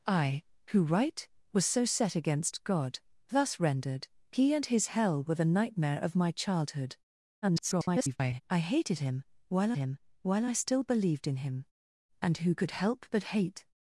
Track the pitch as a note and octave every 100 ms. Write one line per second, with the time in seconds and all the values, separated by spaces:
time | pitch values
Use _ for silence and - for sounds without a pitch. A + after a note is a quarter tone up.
0 | - F#3 C#3 C#3 _ - - G#3 D3+ F3
1 | C#4+ - - - _ G3+ - B3+ A#3+ -
2 | G#3 E3 D3+ D3 - - - F3 C3 -
3 | - - - C4+ C#4 - E3 C3+ C3+ C3+
4 | - - _ - C4+ D4+ C4+ A#3 - A3
5 | G#3+ C#3+ C#3 D#3+ E3 F#3 A3+ - D3+ C#3+
6 | F3 F3+ F3 - - F3 D3 C#3+ B2+ -
7 | _ _ _ _ G3+ E3 - F3+ F3 F3+
8 | C#3 B2+ C3 B2 _ F3+ E3 C#4+ D#4+ D#3+
9 | C3+ C3 - - _ F#3 G#3 A#3 C3+ C3+
10 | - _ F#3 G3 B3 A#3 - C4 C4+ A#3
11 | F#3+ D3+ D3+ C3+ C3+ C3 - _ _ _
12 | _ _ F#3 D#3+ F3 E3 F3 - G3 B3+
13 | - G#3+ - G#3+ F3+ - _ _